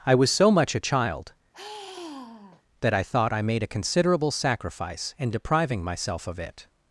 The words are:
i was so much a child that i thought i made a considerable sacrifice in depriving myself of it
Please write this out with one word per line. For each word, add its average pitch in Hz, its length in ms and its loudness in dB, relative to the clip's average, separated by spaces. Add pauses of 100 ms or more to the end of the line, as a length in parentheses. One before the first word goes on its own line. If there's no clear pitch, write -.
i 131 120 6
was 131 160 4
so 202 180 6
much 175 240 4
a 117 60 -2
child 113 540 -2 (1500)
that 113 120 2
i 98 100 2
thought 117 280 2
i 107 120 0
made 110 180 0
a 107 60 -2
considerable 151 640 0
sacrifice - 880 -4
in 127 120 -2
depriving 131 540 0
myself 87 420 -6
of 87 140 -8
it - 280 -12 (220)